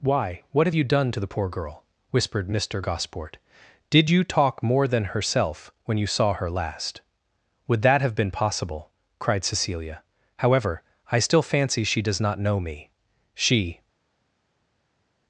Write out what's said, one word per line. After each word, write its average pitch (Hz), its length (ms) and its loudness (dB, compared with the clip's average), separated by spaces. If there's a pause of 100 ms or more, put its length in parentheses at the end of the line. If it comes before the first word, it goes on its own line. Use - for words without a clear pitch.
"Why, 127 400 -2 (100)
what 151 140 4
have 170 100 0
you 156 120 2
done 139 260 2
to 110 80 -4
the 101 80 -4
poor 98 220 -4
girl?" 82 340 -8 (280)
whispered 104 380 -2
Mister 104 320 -4
Gosport; 87 600 -6 (500)
"did 156 220 4
you 175 160 4
talk 143 360 2
more 131 280 2
than 113 260 0
herself 98 560 -2 (140)
when 110 140 0
you 104 100 0
saw 104 240 2
her 92 180 -4
last?" 85 500 -6 (680)
"Would 113 140 2
that 131 180 6
have 123 160 -2
been 104 160 0
possible?" 82 580 -4 (300)
cried 101 240 0
Cecilia; 82 580 -6 (360)
"however, 123 440 2 (300)
I 120 80 2
still 160 220 4
fancy 139 420 0
she - 180 -2
does 101 180 -2
not 104 200 0
know 101 180 2
me." 80 320 -8 (460)
She 98 460 0 (1500)